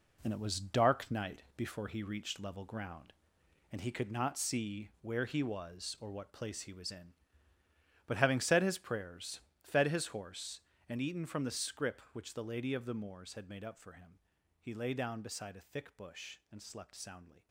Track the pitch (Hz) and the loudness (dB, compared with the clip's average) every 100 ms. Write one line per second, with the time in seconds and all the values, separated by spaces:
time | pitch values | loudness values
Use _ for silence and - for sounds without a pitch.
0 | _ - - 104 107 92 95 123 117 110 | _ -4 -2 0 0 -2 4 10 10 8
1 | - 113 95 90 - - 113 - 101 110 | 2 0 0 -4 -12 -4 -4 -2 -2 -2
2 | 101 104 - - 98 92 95 110 98 82 | -2 -2 -4 -4 -4 -6 -6 -4 -4 -8
3 | 67 - _ _ _ _ _ 113 113 - | -12 -20 _ _ _ _ _ -2 -2 0
4 | 113 117 127 147 - 123 107 101 104 - | 0 2 2 2 0 2 0 -4 -8 -10
5 | 113 117 127 151 131 101 85 90 - - | 0 0 2 2 2 0 -6 -8 -8 -6
6 | 107 101 98 - 110 98 - 92 90 95 | -6 -6 -8 -6 -4 -4 -8 -8 -8 -8
7 | 87 - _ - _ _ _ _ _ _ | -12 -20 _ -20 _ _ _ _ _ _
8 | - 110 135 127 - 170 190 180 - 110 | -4 6 6 6 6 6 6 0 -4 -4
9 | 90 87 - - - _ - 147 143 165 | -4 -10 -10 -10 -14 _ 2 6 6 4
10 | - 110 90 92 - - _ _ - 120 | 0 -4 -6 -8 -8 -10 _ _ -6 -2
11 | 139 175 160 156 131 - - - 135 - | 0 -2 -2 0 0 0 -4 2 0 0
12 | - 117 - - 110 117 131 131 120 113 | -8 -8 -6 -6 -2 -2 0 0 0 -2
13 | 101 92 90 - 95 101 110 110 98 87 | -4 -8 -10 -10 -8 -8 -8 -10 -16 -16
14 | 90 92 _ _ _ _ - 110 123 131 | -18 -20 _ _ _ _ -8 -2 0 2
15 | 120 113 107 - 101 95 - 143 - - | 0 -2 -6 -6 -6 -10 -8 -8 -8 -14
16 | 95 80 - - _ 104 - 110 90 - | -12 -10 -12 -14 _ -14 -10 -10 -12 -12
17 | - 90 85 71 _ | -10 -10 -14 -20 _